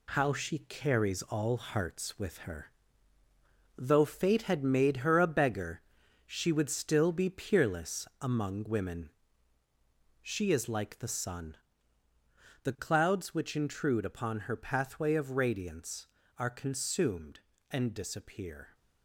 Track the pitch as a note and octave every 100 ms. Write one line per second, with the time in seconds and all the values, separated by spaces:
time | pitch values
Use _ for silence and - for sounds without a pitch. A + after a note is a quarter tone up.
0 | - D3 C#3 C3 - D3+ - - D3 A#2+
1 | G#2 F#2 - A2 A2 A#2+ - A2 E2+ -
2 | - - F#2+ - - D2+ - _ _ _
3 | _ _ _ _ _ _ _ - B2+ D3+
4 | D3 - F#3 A3 - E3 C3+ C3 C#3 C3
5 | D3+ E3 F3 D#3 C#3 G2 E2+ E2+ _ _
6 | _ _ _ - F3 D3+ C#3 - - D3+
7 | E3+ E3+ F#3 - - G3+ A#2+ F2 D#2+ -
8 | - _ C3 A#2+ G2 G2 G#2+ G#2+ F#2 E2+
9 | D#2+ _ _ _ _ _ _ _ _ _
10 | _ _ - - G#3 C#3+ A2+ A2 G2+ -
11 | A#2 - - F2 D#2+ D2+ _ _ _ _
12 | _ _ _ _ - - - A#2 - D#3+
13 | E3+ G3 - E3 - D3+ D3 - D3+ A2+
14 | F#2+ - A2+ A2 G2+ A2+ - C3 C3+ -
15 | D3+ D#3 C3+ C3 B2 G2 F2 D#2 - -
16 | - _ _ - A#2+ B2 C3+ C3 - -
17 | D#3 F2 D2+ - _ _ _ C#3+ B2 G2+
18 | F2+ G#2 - - F2+ D2 - _ _ _